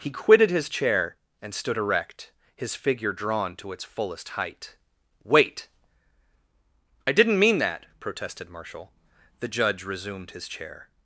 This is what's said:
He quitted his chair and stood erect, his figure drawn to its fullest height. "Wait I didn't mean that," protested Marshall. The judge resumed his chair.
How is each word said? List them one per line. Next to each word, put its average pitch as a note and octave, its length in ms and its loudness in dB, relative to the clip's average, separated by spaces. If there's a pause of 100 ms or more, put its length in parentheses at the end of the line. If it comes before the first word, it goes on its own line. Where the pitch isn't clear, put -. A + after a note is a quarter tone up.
He D3 80 -6
quitted G#3+ 400 8
his E3 180 0
chair G2 480 0 (280)
and G#2 100 -12
stood A#2 240 -4
erect, G2+ 540 -2 (240)
his - 200 -8
figure A2+ 380 -2
drawn G2+ 440 -4
to G2 140 -12
its F#2 120 -12
fullest F#2 460 -8
height. - 460 -8 (480)
"Wait B2 440 4 (1400)
I C3 60 0
didn't G#3+ 280 4
mean G#3 200 4
that," F#2 260 -4 (140)
protested F#2 500 -10
Marshall. E2+ 420 -14 (500)
The A#2+ 60 -6
judge G#2 360 0
resumed F#2+ 480 -8
his F2 160 -14
chair. - 420 -14 (160)